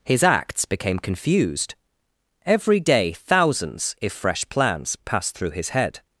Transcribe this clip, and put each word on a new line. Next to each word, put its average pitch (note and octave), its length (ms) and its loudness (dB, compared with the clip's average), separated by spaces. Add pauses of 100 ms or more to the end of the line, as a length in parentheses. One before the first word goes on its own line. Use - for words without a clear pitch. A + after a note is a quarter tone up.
His B2+ 200 2
acts - 420 2
became F#2+ 340 -2
confused. F#2+ 760 -2 (720)
Every G#3 340 2
day A2+ 340 2
thousands D#3 880 0
if G2+ 100 -2
fresh - 380 -2
plans G2 460 0 (100)
passed - 320 -4
through E2+ 140 -2
his - 180 -6
head. A#2+ 320 -2 (200)